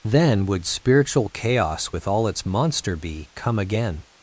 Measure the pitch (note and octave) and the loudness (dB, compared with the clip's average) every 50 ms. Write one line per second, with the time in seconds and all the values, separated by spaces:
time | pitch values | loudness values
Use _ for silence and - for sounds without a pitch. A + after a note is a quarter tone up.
0 | - A2 A2 D3 F3 D#3 A2+ G2 G2 F#2+ G2 F#2 D#2+ - - - - B2 C3 C#3+ | 0 4 4 4 6 6 4 2 2 0 0 -2 -2 -2 -4 0 2 4 4 4
1 | C#3 - - C#3 A2 G2 - - - A2+ B2+ B2 G#2 D2+ D#2 - - - - E2 | 4 4 2 0 0 0 -6 -4 -2 0 0 2 0 0 -2 -4 -6 -6 -6 -4
2 | - G2 G2 A2 A2+ G#2 F2+ - - F#2+ F#2 G#2+ C#3+ E3 - - - - F2+ D#2+ | -2 0 0 2 0 0 -2 -4 -4 -2 0 0 0 0 -2 -2 -4 -4 -4 -4
3 | D#2+ E2 D#2 D#2 D2+ - _ - - B2+ A#2 G#2+ G2 F#2 G#2+ G#2+ A#2+ G#2 E2 D2+ | -6 -8 -8 -10 -12 -14 _ -6 -4 -2 0 0 0 0 -2 -2 -2 -2 -4 -6
4 | - _ _ _ | -10 _ _ _